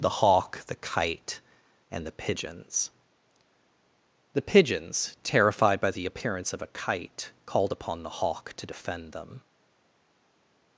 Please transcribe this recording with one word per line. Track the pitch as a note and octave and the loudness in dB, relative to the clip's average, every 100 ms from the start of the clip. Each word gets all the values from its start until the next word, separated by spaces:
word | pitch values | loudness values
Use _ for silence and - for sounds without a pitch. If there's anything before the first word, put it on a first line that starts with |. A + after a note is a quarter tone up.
The | - - | 0 4
Hawk, | G#2 F#2 - - | 6 6 2 -12
the | - | -10
Kite, | - - - E2+ E2 - - _ _ _ _ _ | -10 -4 0 0 -2 -8 -12 _ _ _ _ _
and | F2+ D#2 | -8 -8
the | |
Pigeons | - - G2 - F2 - - - _ _ _ _ _ _ _ _ _ _ _ _ _ _ | -6 -4 -4 -6 -12 -6 -6 -6 _ _ _ _ _ _ _ _ _ _ _ _ _ _
THE | C#3 | -4
PIGEONS, | - G3+ C#3+ F2+ E2+ - - - | 6 6 6 0 -2 -6 -6 -8
terrified | - C3 G#2 - G#2+ G2 | 0 6 6 6 4 4
by | G2+ | 0
the | F#2 F2 | 0 -6
appearance | - B2 F#2 F2+ | -4 -4 -4 -6
of | - | -8
a | E2 | -10
Kite, | - - G2 F2 - - _ | -6 -4 -4 -4 -12 -14 _
called | - G#2+ G2 | -2 0 0
upon | G2+ - E2+ | -2 -6 -6
the | D#2+ - | -8 -2
Hawk | F2+ D#2+ - - | -2 -2 -10 -14
to | - | -12
defend | - - F2 E2 | -8 -6 -6 -8
them. | D#2+ E2 B2 _ _ _ _ _ _ _ _ _ _ _ _ _ | -12 -14 -16 _ _ _ _ _ _ _ _ _ _ _ _ _